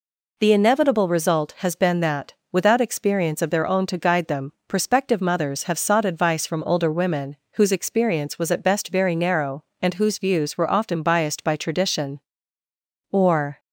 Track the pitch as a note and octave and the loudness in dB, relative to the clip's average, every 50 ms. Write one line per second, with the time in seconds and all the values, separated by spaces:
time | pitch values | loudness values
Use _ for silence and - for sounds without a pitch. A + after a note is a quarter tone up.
0 | _ _ _ _ _ _ _ _ G#3+ G#3 G#3+ G3+ G3+ A3 C4 D4 D4+ D4 A3+ A3 | _ _ _ _ _ _ _ _ 4 4 4 6 6 4 4 4 2 2 4 2
1 | G3 E3+ F3 E3+ D#3+ F#3+ E3 D#3 D3+ - - - - F3+ E3+ _ F#3+ F3 F3 F3 | 2 2 0 0 2 2 2 2 0 -4 -8 -4 -4 -4 0 _ 0 2 2 0
2 | E3+ D#3+ D3 C#3+ - - _ _ _ _ - F#3 F3 G#3 A3+ B3 A#3+ - - - | 0 -2 -2 -4 -8 -12 _ _ _ _ -2 2 4 4 4 4 2 -2 -4 -2
3 | - G3+ G3+ G3 F3 D#3+ D3+ - E3+ D3+ E3+ D#3+ - - F#3 F#3+ F#3+ - F#3 E3+ | -2 0 0 2 0 -2 0 -2 -2 -2 0 -2 0 0 0 -2 -2 -2 -6 -2
4 | - F3+ F3 F3 E3+ - - C#3 C3+ D3 _ _ _ _ - F#3+ - - B3+ C4 | 0 0 0 0 0 -2 -4 -6 -6 -10 _ _ _ _ -4 -4 0 2 0 0
5 | C4 - A#3+ F3+ F#3 F3 F3 E3+ D#3 C#3 C#3 - - - E3+ - - - G3+ A3 | 2 0 -2 0 2 0 0 0 -2 -4 -4 -6 -4 -6 -4 -4 0 0 0 2
6 | G#3+ G3 E3+ D#3 F3+ E3+ E3 D#3+ - - E3+ D#3+ D#3 - F3 E3+ E3+ D#3 D#3 E3+ | 2 -2 -2 0 0 0 0 -2 -4 -4 -6 -6 -2 0 0 0 0 0 0 0
7 | F3+ F3+ D#3+ C#3+ C#3 C3+ D3 _ _ _ _ - G#3 F#3+ G3 F3+ - - _ A3+ | -2 0 -2 -4 -4 -8 -12 _ _ _ _ 2 2 2 2 -2 -4 -4 _ 0
8 | A#3 A3+ F3+ D3+ D3 D3 - - E3+ D#3+ F3 - - F#3 G3 G#3 - - F3 F#3 | 0 0 0 -2 -2 -4 -4 -6 -2 -2 -2 0 0 0 0 0 -4 -4 -2 0
9 | F#3+ F#3 E3+ E3 E3+ F3+ F#3 D#3+ D3 C#3 C3+ D3 _ _ _ _ - F3+ F3+ F3 | 0 0 0 0 0 0 0 0 -2 -2 -6 -8 _ _ _ _ -2 -2 0 0
10 | G#3+ G#3+ G3+ - - F#3+ F#3 E3 D3 D3 - - E3+ - F#3+ G3+ A3 - F3 E3 | 0 0 0 -2 -2 0 0 0 0 -2 -2 -4 -2 0 0 -2 -2 -2 -4 -2
11 | D3+ E3+ E3+ E3+ D#3+ D3+ - - _ E3 D#3 D3+ - E3+ D3+ E3 F#3+ F#3+ - - | 0 0 0 0 0 -2 -4 -4 _ -2 -2 -2 -4 -4 -2 -2 -2 -2 -2 -4
12 | D3 C#3 C#3+ C#3+ _ _ _ _ _ _ _ _ _ _ _ _ _ _ _ _ | -4 -6 -8 -12 _ _ _ _ _ _ _ _ _ _ _ _ _ _ _ _
13 | _ _ - G3 F#3+ F3+ E3 D3+ D3 C#3+ D3 _ _ _ | _ _ 0 4 4 4 4 2 -2 -4 -8 _ _ _